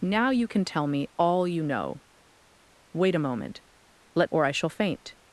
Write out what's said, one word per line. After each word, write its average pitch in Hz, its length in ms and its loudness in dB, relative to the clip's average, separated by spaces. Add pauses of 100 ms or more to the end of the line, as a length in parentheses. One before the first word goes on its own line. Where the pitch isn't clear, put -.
"Now 214 300 2
you 240 160 2
can 196 180 2
tell 147 220 -2
me 143 200 -2 (100)
all 180 300 4
you 170 160 -2
know." 113 360 -4 (920)
"Wait 180 220 0
a 170 60 0
moment. 123 420 -6 (540)
Let 170 140 2
or 156 160 2
I 139 60 2
shall 160 180 -2
faint." - 480 -4 (160)